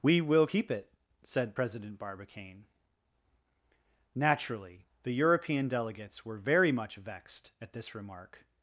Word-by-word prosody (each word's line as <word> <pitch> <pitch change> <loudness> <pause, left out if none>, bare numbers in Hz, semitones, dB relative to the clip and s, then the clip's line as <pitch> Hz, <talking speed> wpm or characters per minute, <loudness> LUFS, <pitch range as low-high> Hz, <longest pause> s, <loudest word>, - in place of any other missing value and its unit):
"We 160 +5 +7
will 155 -1 +5
keep 200 +8 -1
it," 100 - -6 0.3
said 120 -6 -3
President 110 -4 -5
Barbicane. 100 0 -14 1.5
Naturally, 115 -10 -1 0.2
the 125 - -4
European 155 0 +3
delegates 110 -4 -6
were 110 -1 -9
very 165 - +5
much 110 -5 -4
vexed 100 - -13
at - - -16
this 115 -1 -10
remark. 95 -4 -15
115 Hz, 125 wpm, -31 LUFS, 100-145 Hz, 1.5 s, We